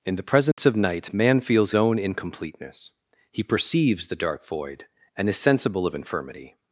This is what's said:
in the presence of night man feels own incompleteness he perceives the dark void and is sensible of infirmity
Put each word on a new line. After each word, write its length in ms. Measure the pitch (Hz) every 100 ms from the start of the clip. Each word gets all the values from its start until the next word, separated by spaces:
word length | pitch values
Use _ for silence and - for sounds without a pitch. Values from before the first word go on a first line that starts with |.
in 120 | -
the 80 | 92
presence 420 | - 139 143 -
of 140 | 143 110
night 340 | 98 87 -
man 300 | 101 117 131
feels 300 | 123 110 101
own 240 | 104 113 113
incompleteness 920 | 98 95 87 - 80 - 67 - - _ _ _ _
he 100 | -
perceives 680 | 107 110 - 170 147 95 -
the 80 | 82
dark 300 | 85 73 -
void 380 | 78 71 69 - _ _ -
and 140 | 101
is 80 | 95
sensible 480 | 143 135 120 95 90
of 80 |
infirmity 640 | 73 - 82 67 67 67 _ _